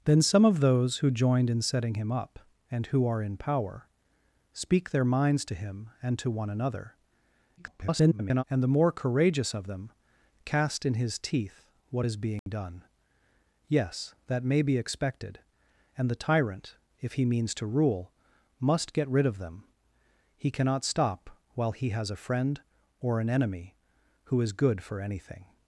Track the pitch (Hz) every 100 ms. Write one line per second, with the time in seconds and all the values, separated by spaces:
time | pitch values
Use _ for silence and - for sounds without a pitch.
0 | - 156 151 202 220 175 139 123 123 -
1 | 143 120 127 127 120 117 110 127 117 107
2 | 107 123 - - _ _ _ 120 113 135
3 | 123 113 104 98 - 143 98 95 _ _
4 | _ _ _ _ _ - - 185 180 139
5 | 123 127 143 143 - 78 104 98 110 _
6 | 123 120 131 110 104 104 127 98 110 _
7 | _ _ _ _ _ _ - - - 160
8 | 160 135 101 127 131 131 127 143 165 165
9 | 131 127 175 143 120 107 98 95 107 _
10 | _ _ _ _ - 147 151 - 139 113
11 | 120 - - 143 101 - _ _ _ 123
12 | 120 107 110 107 - 107 92 87 _ _
13 | _ _ _ _ _ _ _ 147 92 -
14 | - _ - 127 127 147 143 127 113 -
15 | 135 - 95 - _ _ _ _ _ -
16 | 127 117 - 160 117 92 - - _ _
17 | 123 - 123 117 113 - 107 127 151 95
18 | 90 _ _ _ _ _ 131 160 - -
19 | 139 131 139 98 87 92 - _ _ _
20 | _ _ _ _ 143 - 131 135 - -
21 | 127 90 - - _ - 117 - 131 107
22 | 101 101 - 127 131 143 _ _ _ _
23 | 123 113 113 127 120 92 92 _ _ _
24 | _ _ _ 127 117 98 143 98 - 101
25 | 101 98 - - 92 _